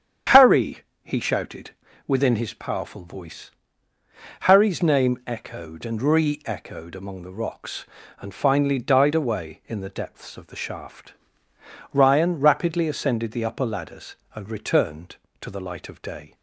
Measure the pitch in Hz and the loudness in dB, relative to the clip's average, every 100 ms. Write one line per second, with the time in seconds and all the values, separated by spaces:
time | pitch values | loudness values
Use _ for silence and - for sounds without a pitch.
0 | _ _ - 269 254 151 87 - _ _ | _ _ 6 8 10 6 2 -8 _ _
1 | - 127 - 107 90 90 - _ _ _ | -6 -6 -2 -2 -4 -12 -16 _ _ _
2 | - 131 131 113 113 - - 101 95 101 | -4 2 2 2 -2 -8 -6 -6 -6 -12
3 | 87 98 85 - - _ _ _ _ _ | -14 -14 -12 -16 -20 _ _ _ _ _
4 | _ - - - - 196 214 170 165 139 | _ -20 -20 -4 6 6 6 2 2 4
5 | 127 123 - 120 - 117 82 80 117 110 | 2 0 -6 -10 -10 -14 -12 -10 -6 -2
6 | 139 160 156 147 - 98 - 87 85 92 | 2 2 0 -4 -6 -8 -8 -12 -12 -12
7 | 98 95 90 98 107 - - - - - | -10 -12 -12 -8 -8 -8 -14 -14 -16 -20
8 | - - 101 - 139 139 143 139 - 135 | -20 -14 -14 0 2 2 0 -2 2 4
9 | 143 160 131 101 80 80 _ 110 95 - | 4 0 -2 -4 -6 -14 _ -8 -6 -8
10 | 98 _ - - 82 - - 87 69 - | -10 _ -18 -16 -16 -12 -10 -10 -12 -18
11 | - _ _ _ _ _ - - - 139 | -20 _ _ _ _ _ -20 -20 -4 4
12 | 135 143 170 165 147 147 170 175 160 143 | 6 6 2 4 4 4 -2 -2 -4 -2
13 | 143 117 113 117 110 - 120 101 82 95 | -2 -2 -2 -4 -4 -2 -4 -4 -8 -14
14 | - - _ - 101 110 - 160 92 76 | -18 -20 _ -14 -8 -10 0 0 0 -6
15 | 85 - _ _ - 95 92 87 - 90 | -16 -20 _ _ -10 -8 -8 -10 -12 -12
16 | - 80 78 _ | -10 -10 -14 _